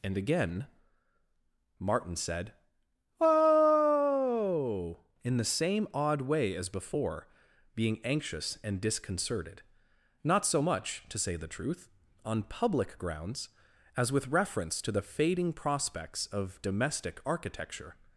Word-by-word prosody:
And 95 0 -3
again 95 -2 0 1.1
Martin 85 +1 -1
said 85 +4 -4 0.7
'Oh!' 285 - +5 0.2
in 125 +1 0
the 115 - +1
same 190 - +2
odd 150 +1 +1
way 135 -7 +1
as 90 0 -4
before, 95 -1 -4 0.5
being 110 0 -1
anxious 130 - -2
and 100 -3 -4
disconcerted; 105 -4 -2 0.6
not - - +4
so - - +4
much, - - -1
to - - -7
say 85 - 0
the 80 -1 -11
truth, - - -6 0.3
on 110 -1 -2
public 235 - -1
grounds, 90 - -6 0.5
as 125 +1 +2
with 140 -2 +1
reference 135 - +1
to 115 - -3
the 100 -1 0
fading 165 - +1
prospects 145 - -2
of 95 -1 -6
domestic 100 0 -1
architecture. - - -6
115 Hz, 120 wpm, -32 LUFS, -, 1.1 s, Oh